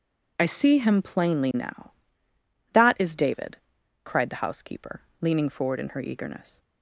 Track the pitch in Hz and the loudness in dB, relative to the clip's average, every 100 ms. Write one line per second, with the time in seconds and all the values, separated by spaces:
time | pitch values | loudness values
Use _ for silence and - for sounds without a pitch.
0 | _ _ _ - 170 - 285 285 226 202 | _ _ _ -2 -2 2 4 4 4 2
1 | - - 170 156 135 123 - - - _ | 0 -2 0 2 0 -2 -6 -12 -20 _
2 | _ _ _ _ _ _ _ 220 240 - | _ _ _ _ _ _ _ 6 6 4
3 | 180 156 139 - 50 - _ _ _ _ | -2 0 0 0 -10 -16 _ _ _ _
4 | - 147 123 - 82 - - - - - | -4 -2 -2 -4 -6 -8 -12 -14 -12 -16
5 | _ _ 165 160 147 - 131 131 139 139 | _ _ 0 0 -2 -2 -4 -4 -6 -8
6 | 135 127 73 - - - _ _ | -8 -8 -10 -12 -18 -20 _ _